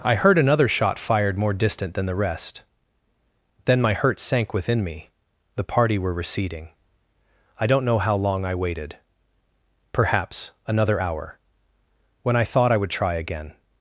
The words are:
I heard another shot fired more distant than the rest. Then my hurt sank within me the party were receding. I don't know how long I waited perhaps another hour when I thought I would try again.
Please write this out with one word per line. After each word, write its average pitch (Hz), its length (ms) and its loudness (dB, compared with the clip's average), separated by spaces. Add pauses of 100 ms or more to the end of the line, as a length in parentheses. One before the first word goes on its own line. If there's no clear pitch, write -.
I 117 120 2
heard 185 220 6
another 147 300 4
shot 101 300 0
fired 104 400 0
more 104 160 0
distant 98 400 -2
than 95 140 -2
the 92 80 -2
rest. 90 480 -4 (1000)
Then 127 160 2
my 110 120 2
hurt 117 260 0
sank 120 340 0
within 110 300 -2
me 80 280 -8 (440)
the - 80 -4
party 110 360 0
were 92 140 -2
receding. 85 560 -4 (880)
I 110 80 0
don't 131 180 2
know 117 140 2
how 104 160 0
long 98 300 0
I 92 100 -4
waited 82 400 -6 (960)
perhaps - 600 -2 (160)
another 107 340 0
hour 82 400 -6 (840)
when 120 140 0
I 117 80 2
thought 123 280 2
I 110 40 4
would 98 140 -2
try 90 240 -2
again. 82 380 -8 (280)